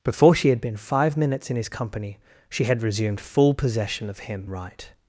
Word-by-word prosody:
Before 155 +4 +7
she 155 -3 +3
had 125 -3 +3
been 115 -2 -6
five 135 +8 0
minutes 140 -4 -2
in - - -2
his 115 -2 -4
company, 105 -4 -8 0.3
she - - -1
had 125 -2 +1
resumed 105 -2 -2
full 140 +5 +4
possession 110 -5 -3
of 100 - -12
him 100 -2 -10
right. 90 -1 -12
115 Hz, 200 wpm, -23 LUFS, 105-135 Hz, 0.3 s, Before